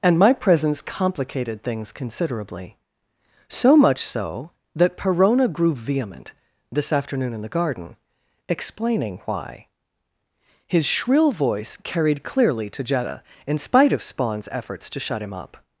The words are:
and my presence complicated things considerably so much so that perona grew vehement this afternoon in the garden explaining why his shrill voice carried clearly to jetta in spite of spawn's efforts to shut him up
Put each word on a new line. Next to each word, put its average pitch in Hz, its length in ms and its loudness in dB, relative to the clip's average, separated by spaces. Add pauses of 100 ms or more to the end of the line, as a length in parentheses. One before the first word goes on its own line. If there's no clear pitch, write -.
and 175 140 4
my 208 160 8
presence 151 480 2
complicated 127 800 -4
things 110 300 -6
considerably 113 840 -8 (720)
so 285 300 6
much 156 220 6
so 104 500 -6 (260)
that 175 220 2
perona 196 540 2
grew 165 240 0
vehement 117 560 -6 (400)
this 143 200 -2
afternoon 135 420 -2
in 110 100 -8
the - 60 -10
garden 139 480 -4 (520)
explaining 175 760 -4
why - 420 -8 (1000)
his 160 220 0
shrill 294 440 2
voice 120 460 -2
carried 156 460 -2
clearly 135 480 0
to - 120 -8
jetta 120 380 -4 (240)
in 151 140 -2
spite 254 340 4
of 123 80 -2
spawn's 107 500 -4
efforts 107 380 -8
to - 100 -8
shut 113 220 -6
him 101 120 -8
up - 300 -14 (160)